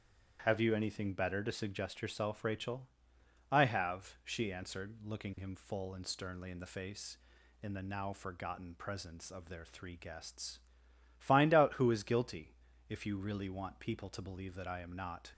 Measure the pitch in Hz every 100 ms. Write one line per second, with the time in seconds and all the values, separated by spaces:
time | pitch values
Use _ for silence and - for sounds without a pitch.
0 | _ - - - - 107 113 107 107 -
1 | 101 92 92 98 101 - 107 98 95 -
2 | 107 - 107 107 110 107 - 127 131 _
3 | _ - - _ _ 139 135 107 90 92
4 | - - - - 107 90 92 95 101 113
5 | 107 107 101 95 95 92 - 101 95 95
6 | 92 - 95 90 90 90 90 98 95 101
7 | - - - - - _ 107 98 95 101
8 | 98 98 95 87 90 90 90 85 - 98
9 | 87 82 - 95 82 87 82 - 90 87
10 | 87 80 - - - - - - - -
11 | - - - 135 151 160 143 - 123 110
12 | - 120 123 87 80 - - - - 107
13 | 107 101 101 104 98 95 92 - - 110
14 | 98 - 92 92 95 90 90 90 87 90
15 | 92 85 -